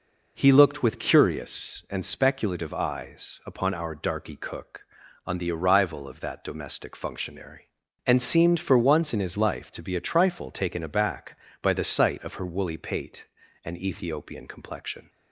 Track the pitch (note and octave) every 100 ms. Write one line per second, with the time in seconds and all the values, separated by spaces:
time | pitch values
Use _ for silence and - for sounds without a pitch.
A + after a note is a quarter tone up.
0 | _ _ _ - C3+ C3+ C#3+ - A#2+ -
1 | - D#3+ G2+ D2 B1 - - - _ G2
2 | - - C3 C3+ G2+ F2 D#2+ E2 E2 C#2
3 | C2 D2+ - - - - F#2+ F2 E2 D#2
4 | F2+ D#2 - D2 - C#2+ - - _ -
5 | - _ - F2+ E2+ E2 F2+ G2 F#2+ D2+
6 | C#2 C#2+ D2 C2+ - D2+ C#2 - - -
7 | D2+ B1+ - D2 C#2+ D#2+ _ _ _ _
8 | - B2+ - E3 E3+ F3 - B2+ A#2+ D#3
9 | E3 G#2+ F#2 G2 G#2+ B1+ - - F2 F2+
10 | - E3 F#3 - C2+ - F#2 F2 D#2+ G#2
11 | G#2 D2 - - - _ F#2+ F#2 - -
12 | A2 C#2+ E2 - F#2 F2 F#2 D#2 - F2+
13 | C#2 - - _ _ _ E2+ F2 F#2+ F2
14 | E2+ D#2 - C#2+ B1+ - - D2 - -
15 | - _ _